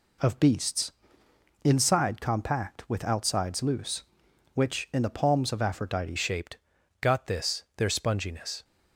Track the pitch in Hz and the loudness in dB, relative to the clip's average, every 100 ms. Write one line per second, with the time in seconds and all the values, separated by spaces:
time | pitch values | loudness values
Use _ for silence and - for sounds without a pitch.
0 | _ _ 131 - 147 101 - - - _ | _ _ 0 6 4 4 -2 -4 -6 _
1 | _ _ _ _ _ _ 147 135 - 180 | _ _ _ _ _ _ 4 4 4 4
2 | 117 117 - 110 - 143 104 - - 113 | 2 -2 -2 -2 -2 -4 -4 -12 -6 -4
3 | 117 110 - 104 92 87 131 127 - - | 0 0 0 -2 -2 -2 -2 -2 -4 -8
4 | - _ _ _ _ - 131 - - 131 | -10 _ _ _ _ 0 0 -2 -4 -2
5 | 117 - 143 143 127 110 107 - 107 92 | -2 0 2 2 0 0 -2 -2 -4 -2
6 | 87 85 - 90 - - _ _ _ _ | -2 -4 -2 -4 -6 -16 _ _ _ _
7 | 127 131 - 90 - - _ - 104 - | 0 0 -2 -4 -2 -6 _ -2 0 0
8 | 117 104 92 80 - - _ _ _ | 0 -2 -2 -8 -10 -12 _ _ _